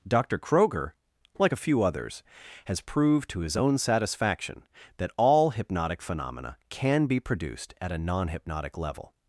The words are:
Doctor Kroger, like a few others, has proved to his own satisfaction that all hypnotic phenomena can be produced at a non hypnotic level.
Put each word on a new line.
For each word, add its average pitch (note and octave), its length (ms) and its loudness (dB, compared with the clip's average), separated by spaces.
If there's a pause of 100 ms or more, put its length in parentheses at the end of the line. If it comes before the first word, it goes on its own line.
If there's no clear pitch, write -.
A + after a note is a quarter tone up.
Doctor A2 320 2
Kroger, D3+ 520 2 (460)
like F#3+ 160 4
a - 80 -4
few C#3 220 2
others, C#2+ 420 -2 (420)
has F#2+ 160 -4
proved D3 480 2
to - 120 -6
his D#2+ 160 -2
own C3+ 200 2
satisfaction - 880 -2 (340)
that F2+ 200 -4
all D3+ 340 4
hypnotic F2 500 -2
phenomena B1+ 560 -8 (120)
can C#3+ 360 2
be B2+ 140 0
produced D#2+ 640 -6
at F2+ 100 -6
a E2+ 60 -4
non F2 320 0
hypnotic D2+ 480 -8
level. - 360 -8 (160)